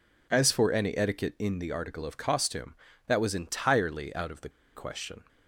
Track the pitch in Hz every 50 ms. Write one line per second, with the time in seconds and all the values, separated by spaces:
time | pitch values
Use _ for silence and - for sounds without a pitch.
0 | _ _ _ _ _ _ 110 127 135 - - - 110 101 - 110 104 95 - -
1 | 104 101 98 - 101 - - _ 104 101 95 90 87 82 69 82 82 - - 80
2 | 78 73 - - - - 147 143 - - - 78 60 - - _ - - - _
3 | _ - 123 107 113 104 95 92 87 - - - - 131 139 117 92 82 78 76
4 | 73 71 - 85 87 80 80 76 - 73 _ _ _ _ _ - - - - -
5 | - - - - - _ _ _ _